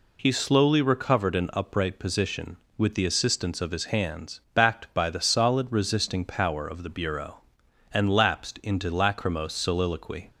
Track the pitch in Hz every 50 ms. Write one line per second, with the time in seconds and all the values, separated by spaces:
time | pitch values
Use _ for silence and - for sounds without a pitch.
0 | _ _ _ - - 165 175 - - - 135 135 143 147 151 151 139 135 127 -
1 | - - 135 113 98 95 85 90 90 82 - 98 95 - - 104 95 92 92 _
2 | - 95 - - 98 - - - 85 85 87 - _ _ _ - 107 104 - -
3 | 92 87 - - - 123 - - - 90 85 - 90 82 85 80 - - - 107
4 | 98 82 80 82 80 - - - _ _ _ 117 113 113 110 - - _ _ 90
5 | 85 85 82 92 - - - 120 113 120 127 135 131 123 117 107 95 - - 104
6 | - - - 92 87 - - - 98 87 76 76 76 78 80 85 87 85 76 90
7 | 85 80 76 71 71 - - - _ _ _ _ _ _ _ _ _ _ - 104
8 | 104 98 98 107 110 98 76 - - - - - - 107 101 90 95 87 82 90
9 | 98 101 101 - - 92 85 78 78 78 - - - - 87 87 90 87 82 76
10 | - - 71 82 85 - _ _